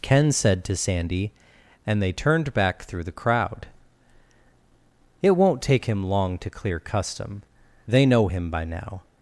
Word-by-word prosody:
Ken 140 +2 +4
said 95 -10 +2
to 95 - -3
Sandy, 90 +2 -2 0.5
and 105 -1 0
they 95 -1 0
turned 155 - +1
back 95 -4 0
through 90 -3 -9
the 90 - -10
crowd. 115 +2 -1 1.5
"It 195 - +6
won't 190 -2 +4
take 130 -3 +2
him 105 -5 -2
long 95 -1 -1
to - - -9
clear - - -6
custom. 100 0 -6 0.4
They 130 +4 +6
know 115 -5 +5
him 90 -2 -4
by 80 -1 -4
now." 95 +3 -10
100 Hz, 155 wpm, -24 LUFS, 90-130 Hz, 1.5 s, It